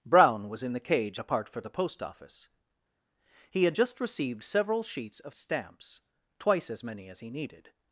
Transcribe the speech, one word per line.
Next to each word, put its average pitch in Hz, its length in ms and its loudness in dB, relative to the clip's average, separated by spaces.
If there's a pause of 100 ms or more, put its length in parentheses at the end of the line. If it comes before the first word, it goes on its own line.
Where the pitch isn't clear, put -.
Brown 117 440 8
was 110 140 -6
in 123 100 -4
the 123 60 -2
cage 113 400 -2
apart 113 300 -2
for 117 120 -8
the 110 100 -10
post - 320 -4
office. - 460 -12 (1040)
He 185 120 2
had 165 120 4
just 226 260 0
received 123 440 -2
several 214 380 0
sheets 120 380 -8
of - 160 -10
stamps, - 680 -4 (380)
twice 196 300 0
as 110 140 -6
many 101 260 -12
as 92 100 -10
he 113 100 -12
needed. 120 440 -12 (180)